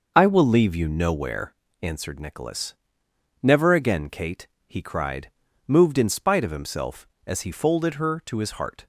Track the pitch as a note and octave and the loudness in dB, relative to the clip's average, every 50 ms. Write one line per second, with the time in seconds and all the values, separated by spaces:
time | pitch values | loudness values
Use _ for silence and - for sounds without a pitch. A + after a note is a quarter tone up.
0 | _ _ _ E3 F#3 G3+ G3 F#3+ D3+ B2 A2 A#2+ A2+ G2 E2 E2+ E2 D#2 D2+ D#2+ | _ _ _ 4 6 6 6 4 4 6 6 4 4 4 0 -2 -2 -2 0 0
1 | E2+ E2+ D#2+ D2 C#2 B1+ A1 G1+ - - _ _ _ _ _ _ - E2+ D#2+ D2 | 0 0 0 -2 -4 -6 -6 -6 -8 -10 _ _ _ _ _ _ -8 -8 -8 -8
2 | - D#2+ C#2+ C#2+ D2 D2 _ - B1 A#1 G#1 - - - _ _ _ _ _ _ | -10 -12 -10 -10 -12 -14 _ -12 -14 -12 -10 -10 -10 -10 _ _ _ _ _ _
3 | _ _ _ _ _ _ _ _ - B2+ C#3+ D3 D#3 F3 F3+ E3 B2+ B2+ G2 D#2+ | _ _ _ _ _ _ _ _ 4 4 4 6 6 4 2 4 2 0 0 0
4 | D2 C#2+ - - F2+ E2 F2+ - - _ _ _ _ _ - F#2 D#2 - - E2+ | -4 -8 -8 -8 -8 -8 -8 -10 -16 _ _ _ _ _ -10 -10 -10 -6 -6 -6
5 | D2 C#2 C2 C2+ - - _ _ _ _ _ _ _ - C3+ E3 F3+ D#3+ C3+ C3 | -4 -4 -6 -8 -12 -14 _ _ _ _ _ _ _ 2 6 6 6 6 4 0
6 | A#2 G2+ - - _ F#3+ G3+ F#3 B2 E2+ D2+ D2 C#2+ - - D2+ C2 B1 - - | 0 0 -2 -2 _ 0 0 0 -2 -4 -6 -8 -10 -8 -8 -6 -8 -8 -8 -14
7 | - _ _ _ _ - F#2 - - G2 D#2+ - - D#3 E3+ E3 D#3+ E3 D3+ D3 | -20 _ _ _ _ -8 -8 -6 -6 -8 -8 -2 0 0 0 2 -2 -4 -4 -4
8 | D#3+ D#3+ D#3+ E3 _ - B2 G#2+ G#2+ - - - C#2+ - _ - - | -6 -6 -6 -6 _ -8 -6 -6 -6 -6 -6 -8 -8 -8 _ -16 -20